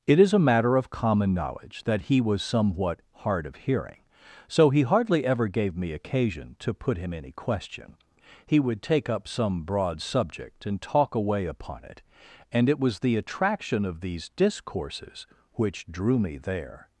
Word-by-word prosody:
It 145 +4 +7
is 195 +1 +9
a 210 - +7
matter 120 -4 +5
of 130 - 0
common 105 -4 +2
knowledge 90 -4 -5
that 110 -4 0
he 135 -2 +4
was 105 -5 0
somewhat 95 -7 0 0.2
hard - - -2
of - - -12
hearing, - - -3 0.5
so 155 -3 +6
he 145 +2 +5
hardly 180 - +3
ever 130 -3 +2
gave 100 -3 -2
me 90 -2 -4
occasion 80 - -3
to - - -4
put - - -3
him 90 0 -7
any 75 -6 -11
question. - - -7 0.5
He 150 - +5
would 120 -7 -1
take 150 -3 +1
up 100 -6 -4
some 95 -1 -2
broad 90 -1 -2
subject - - -4
and 100 -3 -4
talk 145 -3 +2
away 105 -4 0
upon 75 -3 -10
it, - - -19 0.5
and 120 +1 +4
it 145 0 +3
was 125 -8 0
the 120 0 +2
attraction 190 - -1
of 85 -3 -7
these 85 -3 -7
discourses - - -3 0.3
which 110 -5 -3
drew 95 +10 0
me 90 - -2
there. 95 +5 -8
110 Hz, 175 wpm, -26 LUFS, 90-130 Hz, 0.5 s, is